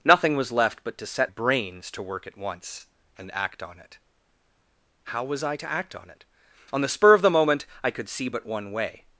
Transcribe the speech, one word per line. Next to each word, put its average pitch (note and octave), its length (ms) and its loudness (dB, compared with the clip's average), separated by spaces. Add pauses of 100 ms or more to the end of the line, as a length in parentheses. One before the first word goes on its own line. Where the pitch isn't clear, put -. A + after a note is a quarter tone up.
Nothing D#3+ 320 6
was B2+ 160 -2
left A#2 320 0
but A2+ 140 -8
to - 80 -12
set - 240 -2
brains A2 640 -4
to - 120 -10
work F#2+ 240 -8
at G2 100 -18
once, F#2+ 500 -10 (300)
and F#2+ 160 -14
act G2 300 -6
on E2+ 160 -16
it. - 180 -20 (1080)
How A#2 180 -6
was C#3 200 -6
I D3 120 -4
to D3+ 140 -12
act E3 260 -6
on F2+ 140 -16
it? - 140 -20 (480)
On C3+ 100 -2
the C#3 80 -2
spur G#3 260 8
of F#3 80 0
the F#3+ 80 6
moment, D3+ 340 2 (180)
I B2+ 60 0
could A2+ 200 -8
see B2+ 200 -6
but A#2 160 -6
one G#2 260 -8
way. G#2 340 -6 (140)